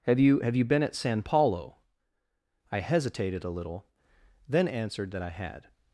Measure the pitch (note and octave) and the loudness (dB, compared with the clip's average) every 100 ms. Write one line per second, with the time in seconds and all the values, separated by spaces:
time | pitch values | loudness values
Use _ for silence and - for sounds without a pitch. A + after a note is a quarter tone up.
0 | - B2 C#3 C#3 A#2 B2 A#2 D3 D3+ - | 2 6 6 6 2 0 2 2 2 -2
1 | B2+ A2 - D3+ C#3+ F2 B1+ _ _ _ | -2 -2 2 2 2 0 -10 _ _ _
2 | _ _ _ _ _ _ _ G#2 F2 E3 | _ _ _ _ _ _ _ -6 0 0
3 | C#3 - F#2+ F2+ F2+ F2 E2+ F2 _ _ | 0 -2 -4 -4 -6 -6 -8 -10 _ _
4 | _ _ _ _ - D3 F#3 A#2+ A2 - | _ _ _ _ -2 0 0 -2 -6 -6
5 | G2 F#2+ F2 E2+ F2+ A#1+ - _ _ | -6 -6 -8 -8 -10 -10 -18 _ _